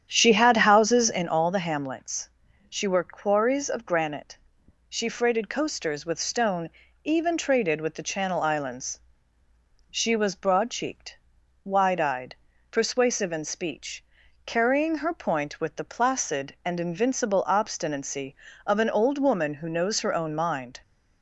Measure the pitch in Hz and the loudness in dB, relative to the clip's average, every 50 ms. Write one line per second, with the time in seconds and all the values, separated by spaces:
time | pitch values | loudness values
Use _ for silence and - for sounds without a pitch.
0 | _ _ - - - 233 214 202 233 240 240 220 202 214 208 220 220 208 240 247 | _ _ 0 4 6 6 6 6 6 6 6 6 6 8 8 8 8 6 4 4
1 | 233 220 - 185 170 165 160 160 160 175 185 196 170 170 156 143 139 135 123 - | 4 2 0 -2 -2 0 0 0 0 0 0 -2 -2 -2 -4 -2 -4 -6 -8 -10
2 | _ - - - - _ _ _ _ _ _ _ _ _ - - 214 196 180 180 | _ -10 -10 -10 -10 _ _ _ _ _ _ _ _ _ -8 -4 -2 0 0 0
3 | 170 - - - - 208 202 208 220 247 269 285 285 - - 233 233 - 175 165 | 0 -2 -14 -6 0 2 2 4 4 2 0 0 -2 -4 -6 -8 -4 -2 0 0
4 | 160 151 147 127 - _ - _ _ _ _ _ _ - _ _ _ _ - - | 0 -2 -4 -8 -12 _ -20 _ _ _ _ _ _ -20 _ _ _ _ -8 -4
5 | 226 226 - - 240 240 240 226 208 - - 262 311 302 - - - 160 147 143 | -4 -4 -2 0 0 0 2 0 -4 -4 -4 -2 -2 -2 -4 -6 -4 -4 -6 -4
6 | - 165 160 - - - - 240 233 214 185 170 165 160 _ - - _ _ _ | -4 -6 -4 -4 -4 -4 0 0 0 2 0 -2 -4 -8 _ -18 -20 _ _ _
7 | _ - 311 330 311 339 339 311 - - 269 254 220 160 151 151 156 160 - - | _ -2 0 0 0 0 -2 -2 0 2 2 2 4 2 0 0 -2 -6 -6 -6
8 | 156 - - 202 196 185 180 160 143 156 151 151 143 131 120 131 - - - - | -8 -6 -4 -4 -2 -2 -2 0 0 0 0 0 -2 -6 -8 -8 -10 -10 -12 -12
9 | _ _ _ _ _ _ _ _ _ _ _ _ _ _ _ _ _ _ - - | _ _ _ _ _ _ _ _ _ _ _ _ _ _ _ _ _ _ -6 -4
10 | - 220 226 214 214 196 180 _ - 196 185 185 220 247 - - 165 123 - _ | 0 0 2 2 0 -2 -2 _ 0 2 2 2 2 0 -4 -8 -8 -8 -10 _
11 | _ - - _ _ _ _ _ _ _ _ _ _ 196 190 196 190 185 185 170 | _ -20 -20 _ _ _ _ _ _ _ _ _ _ 0 2 2 4 4 2 2
12 | 156 143 131 127 127 - - _ _ _ _ _ _ _ - 226 220 - - 247 | 0 0 0 -4 -8 -12 -16 _ _ _ _ _ _ _ -2 0 0 0 2 2
13 | 247 247 226 - 208 175 165 156 151 - - _ 185 160 - - - - - - | 2 2 2 -2 -2 -2 -2 -4 -6 -6 -8 _ -6 -8 -8 -8 -12 -14 -14 -14
14 | _ _ _ _ _ - _ _ _ - - 233 233 247 269 285 302 320 320 285 | _ _ _ _ _ -20 _ _ _ -2 0 2 4 4 4 2 2 0 -2 -2
15 | 277 330 339 _ - 214 170 151 147 147 - - 160 151 _ - 156 _ - - | -2 -4 -4 _ -2 0 0 0 -2 -4 -4 -6 -6 -6 _ -8 -10 _ -2 0
16 | 233 254 262 254 - - 156 139 139 139 - _ _ 180 175 175 170 175 170 170 | 2 2 2 0 -2 -4 -4 -4 -4 -8 -14 _ _ -4 -4 -2 -4 -4 -2 0
17 | 226 262 254 - - 220 196 185 - - 185 208 220 - - - 180 156 147 139 | 0 0 0 -2 -2 2 2 2 2 2 2 2 0 -2 -6 -4 -4 -4 -4 -4
18 | 139 - - 139 135 135 - _ - - - - - - 202 208 220 220 - 208 | -6 -8 -8 -8 -8 -10 -12 _ -20 -20 -20 -10 -2 -2 0 2 2 2 2 2
19 | 220 269 294 285 269 277 254 180 156 147 147 139 165 165 165 170 175 202 214 - | 2 2 2 2 2 2 2 2 0 -2 -4 -6 -6 -4 -2 0 0 0 -2 -2
20 | - 208 - 170 160 156 151 156 165 170 151 135 127 120 127 - _ _ _ _ | -2 -2 -2 -2 -2 -2 -2 -2 -2 -2 -2 -4 -6 -12 -16 -20 _ _ _ _
21 | _ _ _ _ | _ _ _ _